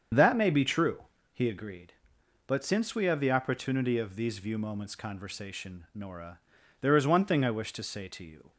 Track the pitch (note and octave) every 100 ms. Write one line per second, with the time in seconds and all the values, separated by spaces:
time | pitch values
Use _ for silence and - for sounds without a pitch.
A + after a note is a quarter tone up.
0 | _ A2+ F#3+ B3 G#3 C#3+ C3 - D#3+ -
1 | - _ _ - A#2+ F2+ G#2 F2 F2 _
2 | _ _ _ _ - C3+ - G3+ A3+ A#3
3 | F#3 D#3 C3+ C3 - B2 - C3 B2+ A#2
4 | A2 F#2+ A#2 G2+ G2 A2 G#2+ G#2 G2+ -
5 | G#2+ G2 G2 - G2+ F2+ F#2+ F2+ E2 G#2+
6 | G2 F2 E2+ F2 _ _ _ _ C3+ D3
7 | C#3 F3 G3 D#3 B2+ A2 A2 - - -
8 | F#2+ - E2+ D#2 C#2+